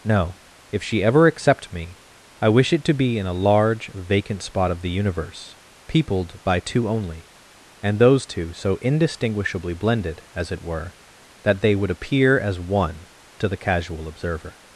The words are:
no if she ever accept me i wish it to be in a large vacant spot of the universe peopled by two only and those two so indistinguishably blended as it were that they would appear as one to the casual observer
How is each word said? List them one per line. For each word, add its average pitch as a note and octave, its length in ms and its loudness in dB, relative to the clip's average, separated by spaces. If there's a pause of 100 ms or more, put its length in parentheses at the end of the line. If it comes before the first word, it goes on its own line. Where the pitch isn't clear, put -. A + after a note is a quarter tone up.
no G2 340 0 (340)
if G2+ 100 -4
she G#2 220 -2
ever C#3+ 240 6
accept - 440 0
me F2 260 -12 (420)
i A2 100 4
wish B2 240 4
it D#3 120 -2
to D#3+ 80 2
be C3 240 0
in G2 100 -4
a F2+ 60 -4
large G#2+ 600 2
vacant G2 480 -2
spot F#2 300 -2
of F2 100 -4
the F2+ 80 -6
universe F2 680 -4 (300)
peopled G2 560 -2
by F2+ 160 0
two A#2 280 -2
only F#2+ 440 -6 (500)
and G#2 180 -2
those B2+ 260 6
two E2+ 280 -8
so G2 280 -2
indistinguishably A2 920 -2
blended F#2+ 500 -2 (100)
as F2 180 -6
it F2 100 -8
were E2 340 -8 (480)
that G2+ 180 2
they G#2+ 140 4
would G2 160 -2
appear C3 480 2
as G2 200 -2
one F2+ 480 -2 (300)
to G#2+ 100 -2
the F#2+ 100 -4
casual E2 500 -4
observer E2 540 -8 (140)